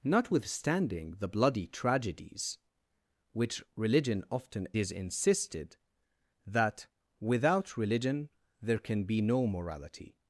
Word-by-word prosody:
Notwithstanding 160 - +1
the 100 - -3
bloody 105 -1 +2
tragedies, 125 -2 -2 0.8
which 115 +1 -1
Religion 110 - +3
often 125 -7 -5
is 105 -2 +1
insisted, 190 - 0 0.7
that, 110 +1 +1 0.3
without 150 - +2
Religion, 130 +7 0 0.3
there 115 0 +1
can 105 -2 -2
be 110 +3 +1
no 120 +3 +3
Morality. 85 -7 -7
115 Hz, 100 wpm, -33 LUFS, 100-135 Hz, 0.8 s, Religion